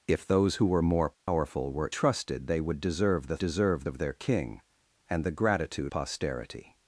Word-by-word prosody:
If - - +1
those 95 0 +4
who 110 - +4
were 90 -3 +3
more 85 -2 +3
powerful 70 +2 -2
were 75 +3 -3
trusted 65 -1 0
they 80 -1 +1
would 80 -2 -3
deserve 90 -3 +1
the 80 - -3
deserve 95 -2 +1
of - - -5
their - - -3
King, - - -2 0.5
and 85 -1 -1
the 90 - 0
gratitude 70 -2 0
posterity." 60 -2 -5
85 Hz, 175 wpm, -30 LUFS, 75-90 Hz, 0.5 s, those